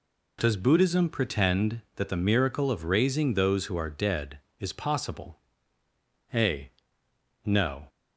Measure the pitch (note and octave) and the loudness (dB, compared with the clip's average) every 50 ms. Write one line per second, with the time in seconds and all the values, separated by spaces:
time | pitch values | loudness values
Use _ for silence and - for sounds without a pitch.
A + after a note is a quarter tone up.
0 | _ _ _ _ _ _ _ - - A#2 G#2+ F#2+ F#2+ C3 D3+ E3+ F#3+ F3 E3 F3+ | _ _ _ _ _ _ _ 0 0 0 0 2 2 4 4 4 4 2 2 0
1 | F3 D#3+ - - C3 - - G#2+ G2 F#2 F2+ F#2+ G#2+ G#2+ A#2 A#2 - _ _ - | 0 0 0 -4 -4 -2 2 2 4 4 4 2 2 0 -2 -6 -12 _ _ -6
2 | G2+ - - F2 F2+ G2+ A2 B2 C3 C3 - - C#3 C#3 A#2 E2 D#2+ E2 F#2 G#2+ | -4 -2 0 0 2 4 4 4 2 0 0 -2 -2 -2 -2 -4 0 0 2 2
3 | B2 C#3 C3 D3+ D3+ C3+ G#2 F#2+ F#2+ G2 G2 G2 - - F#2 E2+ D#2+ D#2+ D2+ - | 2 2 0 0 0 0 2 2 2 2 2 0 -2 -4 -4 -4 -4 -6 -4 -2
4 | G#2+ G#2 F2+ D#2 C#2+ C#2 C#2+ - _ _ _ _ - F#2 - - - D3+ D3+ C#3 | -2 -2 0 -2 -4 -8 -14 -20 _ _ _ _ -10 -10 -8 -6 -4 -4 -4 -2
5 | - - D#2+ - - E2 E2 _ _ _ _ _ _ _ _ _ _ _ _ _ | -4 -8 -10 -10 -12 -14 -18 _ _ _ _ _ _ _ _ _ _ _ _ _
6 | _ _ _ _ _ _ - A#2 A2+ F#2+ D2+ C#2 C#2 C2+ _ _ _ _ _ _ | _ _ _ _ _ _ -2 0 0 0 0 -4 -8 -16 _ _ _ _ _ _
7 | _ _ _ _ _ _ _ _ _ G#2+ G2+ G2+ F#2 D2 C#2 C#2 C#2+ - _ _ | _ _ _ _ _ _ _ _ _ 0 2 2 2 0 -4 -8 -14 -18 _ _
8 | _ _ _ | _ _ _